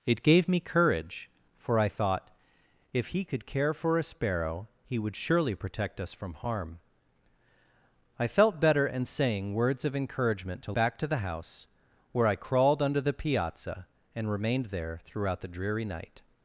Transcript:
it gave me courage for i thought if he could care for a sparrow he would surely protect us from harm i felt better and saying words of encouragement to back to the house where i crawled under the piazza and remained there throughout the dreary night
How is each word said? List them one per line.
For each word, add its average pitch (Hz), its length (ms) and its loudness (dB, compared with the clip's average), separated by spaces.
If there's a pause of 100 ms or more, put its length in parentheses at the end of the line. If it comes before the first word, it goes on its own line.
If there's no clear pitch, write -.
it 120 180 2
gave 170 260 6
me 180 100 2
courage 113 680 0 (280)
for 117 200 0
i 107 100 4
thought 98 440 -2 (600)
if 123 180 -2
he 190 140 -2
could 131 220 -6
care 143 280 -2
for 165 240 0
a 165 60 0
sparrow 87 640 -2 (160)
he 123 140 -6
would 107 180 -2
surely 160 380 0
protect - 480 -6
us 90 100 -6
from 92 220 -10
harm 85 460 -8 (1400)
i 120 100 0
felt 196 340 4
better 147 240 4
and 127 220 -2
saying 101 460 0
words 123 320 0
of 139 100 -2
encouragement 110 680 -2
to 107 100 -8
back 117 240 0
to 151 100 -4
the 147 100 -2
house 87 500 -6 (440)
where 117 160 4
i 101 80 4
crawled 139 460 2
under 143 200 2
the 139 120 0
piazza 92 720 -4 (300)
and 110 160 -2
remained 113 340 0
there 82 380 -6
throughout 98 380 -4
the 92 60 -10
dreary 104 380 -4
night 85 360 -10 (220)